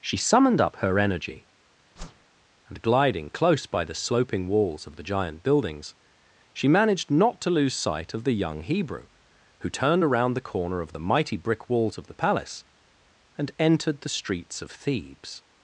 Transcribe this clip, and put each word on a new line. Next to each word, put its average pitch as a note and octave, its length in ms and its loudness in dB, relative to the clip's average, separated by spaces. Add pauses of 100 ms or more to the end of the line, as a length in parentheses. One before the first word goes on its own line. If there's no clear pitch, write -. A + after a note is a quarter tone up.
She - 160 -4
summoned A#3+ 420 4
up F#2 180 2
her F#2+ 200 2
energy, G2+ 480 0 (1200)
and - 140 -14
gliding A2+ 480 2
close D#3+ 360 2
by F2 200 -2
the D#2+ 80 -12
sloping A#2+ 520 -2
walls F#2+ 400 0
of D2 100 -16
the - 60 -16
giant E2 400 -4
buildings, G2+ 520 -2 (580)
she - 160 0
managed C#3 420 4
not F3+ 300 2
to F#3 100 -2
lose D3 240 2
sight E2 380 -4
of A2+ 120 -8
the C3+ 80 2
young E2 280 -2
Hebrew, G#2 460 -4 (540)
who E2+ 100 -4
turned E3 360 2
around B2 320 2
the B2+ 140 -6
corner F2+ 320 -2
of D#2+ 140 -8
the D#2 120 -8
mighty B2 300 0
brick A2 320 -4
walls A2+ 300 0
of - 80 -14
the - 80 -18
palace - 500 -2 (720)
and C#3+ 240 -4
entered D#3+ 400 2
the - 80 -10
streets - 540 -6
of D2+ 100 -14
Thebes. D2+ 720 -8 (220)